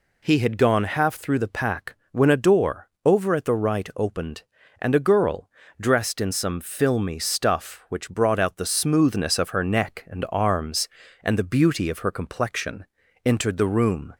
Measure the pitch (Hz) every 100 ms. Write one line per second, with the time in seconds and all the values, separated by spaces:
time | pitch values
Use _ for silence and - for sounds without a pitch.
0 | _ _ - 151 117 110 120 107 101 151
1 | 151 - - 135 110 - 123 85 - -
2 | _ 120 139 143 170 196 85 - - _
3 | 151 202 190 160 - 113 107 107 92 -
4 | 104 92 82 78 _ _ _ _ 123 143
5 | 143 208 110 78 _ _ - - 107 127
6 | 110 - 101 - 98 87 - - 135 120
7 | 95 80 - - 113 85 - - _ 90
8 | - 98 113 104 92 - 90 - 151 156
9 | 151 107 78 - 87 98 90 110 101 -
10 | - 90 - 98 104 90 78 78 - -
11 | - _ - 107 92 131 165 147 85 82
12 | 101 - 85 - 120 - - 101 - _
13 | _ _ 127 117 113 92 101 107 117 82
14 | 71